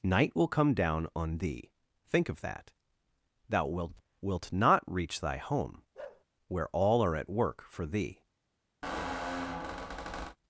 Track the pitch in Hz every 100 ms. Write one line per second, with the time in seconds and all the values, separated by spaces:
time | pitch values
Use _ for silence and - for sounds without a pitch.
0 | 95 92 147 160 165 - 147 107 85 80
1 | 80 - 80 80 90 60 - _ _ _
2 | _ 175 170 - - - - _ _ _
3 | _ _ _ _ - 104 76 85 85 -
4 | _ _ 98 90 - 90 123 185 - 90
5 | 85 - 76 69 - 147 65 - _ -
6 | - - _ _ _ 90 78 - 98 120
7 | 98 78 - 104 95 - - - 80 104
8 | 73 - _ _ _ _ _ _ - -
9 | 262 262 269 269 269 269 269 - - -
10 | - - 65 -